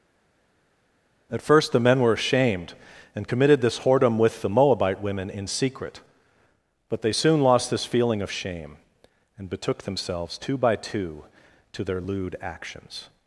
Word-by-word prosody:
At 115 0 -6
first 155 +1 +5
the 125 - +3
men 125 +2 +5
were 115 -2 +4
ashamed 110 -6 0 0.4
and 105 -1 -9
committed 140 +2 +4
this 120 -2 0
whoredom 130 -4 +3
with 115 0 +1
the - - -3
Moabite 100 -5 +3
women 100 -1 -6
in 100 -2 -10
secret, 130 +7 -4 0.9
but - - -5
they 110 - 0
soon 155 +7 +3
lost 125 -1 +4
this 115 -3 -2
feeling 120 -4 0
of 95 - -7
shame 80 -6 -8 0.6
and 95 -2 -14
betook 130 +7 -5
themselves 90 -3 -6
two 135 +1 -5
by 120 -4 +2
two 85 -10 -8 0.5
to - - -7
their 95 -1 -5
lewd 95 -1 -7
actions. - - -12
110 Hz, 155 wpm, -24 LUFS, 95-130 Hz, 0.9 s, first